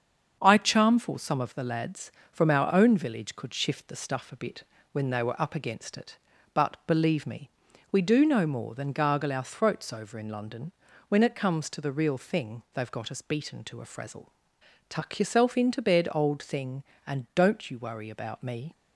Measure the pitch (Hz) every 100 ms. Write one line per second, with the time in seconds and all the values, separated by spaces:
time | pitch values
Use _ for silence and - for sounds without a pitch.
0 | _ _ _ _ 190 208 - 220 220 233
1 | - 135 - 139 120 - 123 117 120 -
2 | - _ _ - 160 143 139 175 233 202
3 | 117 110 107 - 123 - - 135 - -
4 | - 131 - 131 120 - - _ _ 147
5 | 139 123 120 - 151 156 131 110 - -
6 | - - _ _ _ - 143 - - 160
7 | 160 151 131 110 143 _ _ _ _ 196
8 | 180 240 311 247 160 127 110 113 143 139
9 | 147 143 147 131 131 - 220 - - 113
10 | 107 113 107 107 107 117 151 _ _ -
11 | _ 202 233 - 202 160 - - 143 139
12 | 156 131 - 185 110 117 _ - 123 123
13 | 110 139 _ 151 - 120 113 120 117 -
14 | 110 - - _ _ _ _ _ _ -
15 | - - 202 233 240 - 247 254 226 170
16 | 170 156 147 147 - 143 131 131 - _
17 | - 139 120 - 185 220 - 123 120 113
18 | 107 107 110 110 131 120 147 _ _